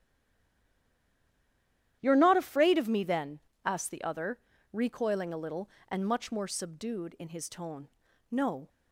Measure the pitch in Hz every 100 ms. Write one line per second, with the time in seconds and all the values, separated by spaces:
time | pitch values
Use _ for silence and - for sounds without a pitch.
0 | _ _ _ _ _ _ _ _ _ _
1 | _ _ _ _ _ _ _ _ _ _
2 | 254 269 349 381 - 277 330 320 220 220
3 | 180 170 143 151 _ _ - 185 - -
4 | 165 160 175 247 _ _ _ 208 240 -
5 | 226 196 175 165 160 160 208 - _ 185
6 | 196 233 - 220 196 - 180 156 226 220
7 | 170 - 165 165 156 - 170 143 147 _
8 | _ _ _ 240 269 139 160 _ _